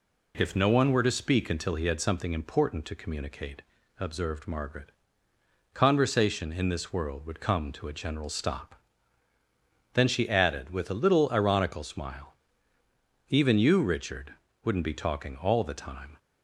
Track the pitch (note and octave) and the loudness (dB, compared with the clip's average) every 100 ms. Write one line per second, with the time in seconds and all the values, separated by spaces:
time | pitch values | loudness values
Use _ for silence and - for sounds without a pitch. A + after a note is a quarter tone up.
0 | _ _ _ - F2+ F#2+ G2+ A#2+ C#3 B2+ | _ _ _ -2 0 2 4 6 4 4
1 | A#2+ - - B2+ - D#2 - D#2+ E2+ E2 | 2 0 2 2 2 -2 -2 -2 -2 0
2 | - F2+ F2 E2 D#2+ - D3+ D#2+ - - | 0 -2 -2 -4 -2 0 0 -4 -10 -10
3 | - D2+ C#2+ - D2 C#2+ _ _ _ _ | -8 -8 -8 -10 -12 -12 _ _ _ _
4 | F2+ D#2 E2 D#2 - D#2 D2 D2+ D2 _ | -8 -4 -4 -4 -8 -8 -8 -12 -18 _
5 | _ _ _ _ _ _ _ - C3+ C#3+ | _ _ _ _ _ _ _ 2 4 4
6 | C3 - G#2 - D#2+ F2 F#2 F2 - F#2 | 2 4 2 0 -6 -2 -2 -2 -4 -6
7 | D2+ C#2 D#2 D#2 - F#2 D2 - D2 D2 | -4 -8 -10 -6 -2 0 -2 -8 -10 -8
8 | D#2+ D#2 D2 - - C2+ - - _ _ | -8 -8 -8 -4 -4 -6 -12 -20 _ _
9 | _ _ _ _ _ _ _ _ _ - | _ _ _ _ _ _ _ _ _ 2
10 | B2 - A#2 G2+ F2+ C#2+ C#2 F2+ F2 F#2+ | 2 2 2 4 4 2 -6 -6 -4 0
11 | F#3 F3 C#3+ A2+ G2+ G2 F2+ D2+ D2+ - | 4 4 4 4 4 4 2 -4 -10 -8
12 | C#2 C#2 D2 _ _ _ _ _ _ _ | -10 -10 -16 _ _ _ _ _ _ _
13 | _ _ _ C3+ C3+ G#2+ A#2+ F#3+ A2 D2+ | _ _ _ 2 4 4 6 4 2 -2
14 | - C2 - - _ _ A2+ F#2+ D#2+ D2+ | -4 -12 -14 -20 _ _ -2 -2 -2 -2
15 | E2+ D2 D2 C2+ F2+ A#2 F2 D2 - C2+ | -4 -4 -8 -4 0 0 0 -8 -10 -12
16 | C#2+ - _ _ | -16 -20 _ _